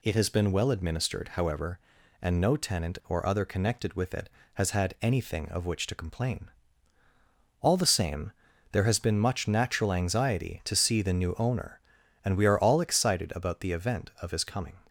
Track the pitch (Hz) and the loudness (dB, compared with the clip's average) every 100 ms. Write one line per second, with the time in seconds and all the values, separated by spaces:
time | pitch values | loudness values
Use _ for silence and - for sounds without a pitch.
0 | 113 107 101 107 104 95 131 107 87 80 | 2 2 2 2 2 2 2 0 -2 -2
1 | - - - - 85 73 82 92 _ _ | -2 -4 -6 -2 -2 -2 -6 -8 _ _
2 | _ _ 92 87 95 147 - 92 85 87 | _ _ 0 2 2 2 -2 -4 -4 -8
3 | - 87 101 101 98 95 101 123 - - | -4 -2 0 -2 -2 -2 -2 -2 -6 -4
4 | 92 - - - _ - 98 104 95 - | -4 -6 -10 -20 _ -2 0 2 0 0
5 | 113 131 - 80 78 85 87 82 - - | 0 0 -2 -6 -6 -6 -4 -4 -6 -8
6 | 80 - 127 107 - - _ _ _ _ | -10 -6 -4 -4 -10 -20 _ _ _ _
7 | _ _ _ _ _ _ 143 185 180 - | _ _ _ _ _ _ 2 4 4 2
8 | 85 73 101 _ _ _ _ 104 101 107 | 0 -2 -8 _ _ _ _ 2 4 4
9 | 117 104 117 127 - 107 123 - 104 90 | 2 2 2 0 0 0 0 0 0 0
10 | 90 107 135 92 85 85 - - - 113 | 0 0 0 -2 -4 -10 -2 0 2 2
11 | 95 90 90 - 117 123 - - _ _ | 2 0 0 0 0 0 -6 -16 _ _
12 | _ _ 101 95 104 101 104 151 170 - | _ _ -2 4 4 6 4 4 2 0
13 | 117 92 85 - 90 85 92 85 104 110 | 2 0 -4 -4 -4 -4 -4 -2 -2 -4
14 | - - 92 85 - 101 76 85 _ | -8 -12 -6 -4 -4 -6 -8 -12 _